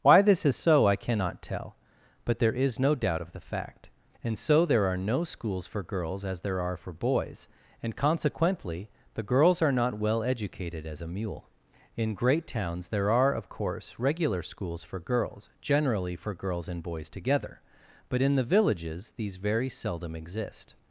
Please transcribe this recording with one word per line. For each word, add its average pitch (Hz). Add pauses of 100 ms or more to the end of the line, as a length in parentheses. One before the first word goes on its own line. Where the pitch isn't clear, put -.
Why 165
this 196
is 131
so 147
I 101
cannot 98
tell, - (500)
but 117
there 113
is 131
no 139
doubt 90
of 85
the 90
fact. - (320)
And 113
so 156
there 113
are 92
no 110
schools 95
for 101
girls 92
as 95
there 95
are 90
for -
boys, 98 (360)
and 117
consequently 147 (240)
the -
girls 143
are 151
not 123
well 107
educated 92
as 76
a 82
mule. 92 (460)
In 110
great 135
towns 90
there 101
are, 131
of 120
course, -
regular 131
schools 85
for -
girls, 101 (120)
generally 117
for 101
girls 87
and 87
boys 80
together; 123 (480)
but 127
in 139
the 123
villages 92
these 101
very 107
seldom 85
exist. 87 (160)